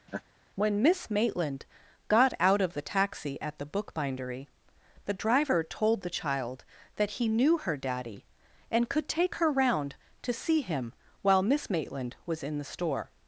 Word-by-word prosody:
When 210 +2 +1
Miss 350 -3 +4
Maitland 180 -10 0 0.4
got 250 +5 +6
out 195 +2 +5
of 180 -2 0
the 145 - -4
taxi 195 -7 -2
at 150 0 -6
the 145 - -6
bookbindery 135 -7 -4 0.6
the 205 - -1
driver 225 - +3
told 215 +5 0
the 175 -1 -5
child 135 -5 -3 0.3
that 210 0 0
he 235 +1 -1
knew 260 +10 +4
her 170 - -2
Daddy 125 -6 -5 0.4
and 235 +1 +2
could 305 - 0
take 350 +3 +1
her 325 -3 +3
round 245 - +1 0.3
to 245 - -1
see 315 +6 +1
him 135 - -4 0.3
while 195 -1 +6
Miss 265 +3 +1
Maitland 135 -6 -3
was 160 -3 -3
in 145 +1 -3
the 145 - -8
store. 160 -6 -3
190 Hz, 165 wpm, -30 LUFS, 140-235 Hz, 0.6 s, got